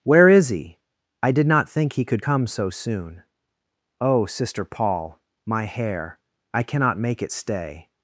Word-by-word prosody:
"Where 170 +6 +9
is 190 -7 +8
he? 85 -4 -7 0.4
I 125 - +3
did 150 +3 +3
not 155 0 +4
think 150 -3 -1
he 130 -3 -2
could 115 -4 -2
come 135 +2 0
so 100 -2 -4
soon. 90 -4 -8 0.8
Oh, 125 -4 +2
Sister - - -5
Paul, 90 -7 -4 0.3
my 110 0 -2
hair! 105 -4 -6 0.3
I 120 - 0
cannot 130 -3 0
make 120 +1 -3
it - - -6
stay." 80 -7 -7
115 Hz, 165 wpm, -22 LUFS, 95-135 Hz, 0.8 s, Where